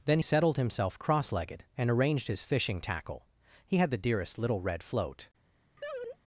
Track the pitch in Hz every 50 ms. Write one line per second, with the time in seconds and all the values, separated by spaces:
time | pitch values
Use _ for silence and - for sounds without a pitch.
0 | _ - 151 160 156 - 151 151 170 165 143 - 127 113 - - 101 92 - -
1 | - - 151 151 135 - 110 87 82 - 87 - - _ _ - 123 120 120 117
2 | 131 147 151 135 - - 104 - - - 143 123 - - 101 87 - - 90 80
3 | - - 71 - _ _ _ _ _ _ - - _ _ 190 180 180 151 123 101
4 | 95 120 117 101 87 - - - 113 117 113 95 90 95 85 82 - - - 113
5 | 90 71 67 - - - _ _ _ _ _ _ _ _ _ - 571 587 587 480
6 | 480 466 539 _ _ _ _